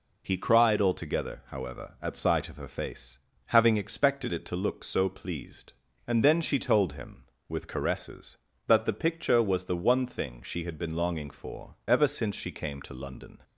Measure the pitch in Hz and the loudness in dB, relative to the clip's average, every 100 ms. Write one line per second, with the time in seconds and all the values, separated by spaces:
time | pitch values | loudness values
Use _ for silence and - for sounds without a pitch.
0 | _ _ - 92 - 117 117 104 98 90 | _ _ -4 -2 4 6 6 4 4 2
1 | 78 78 65 55 - 67 64 55 50 - | -2 -2 -2 -8 -8 -6 -6 -8 -12 -8
2 | 82 - 95 82 - 71 69 - 73 - | -6 -2 2 2 0 -10 -8 -6 -6 -6
3 | - - _ _ _ 117 113 107 101 - | -12 -14 _ _ _ 4 4 2 -2 2
4 | 139 139 107 85 - 90 98 - - 95 | 2 2 -4 -4 -4 -2 -2 -4 -4 0
5 | 95 - 92 78 50 - - _ _ _ | 0 -2 -6 -6 -6 -16 -20 _ _ _
6 | - 117 135 165 156 139 - 110 90 69 | 0 4 4 4 0 -2 4 4 4 -2
7 | 53 52 - _ _ 80 - 73 76 90 | -10 -14 -20 _ _ -6 -4 -2 0 -2
8 | - 50 - - _ _ - 113 110 104 | -6 -10 -14 -16 _ _ 4 4 4 0
9 | 165 165 - 120 107 90 - 87 98 127 | -2 -2 2 2 4 0 0 0 4 2
10 | 127 - 71 60 - 87 85 78 82 80 | 0 -4 -6 -6 -6 -4 -4 -4 -4 0
11 | 87 82 71 - - 55 52 - - 131 | 0 0 -6 -8 -8 -8 -10 -12 0 2
12 | 143 - 107 - 92 - 78 71 - 65 | 2 2 -2 -2 -8 -6 -6 -6 -10 -8
13 | 67 62 57 50 - | -8 -10 -12 -16 -20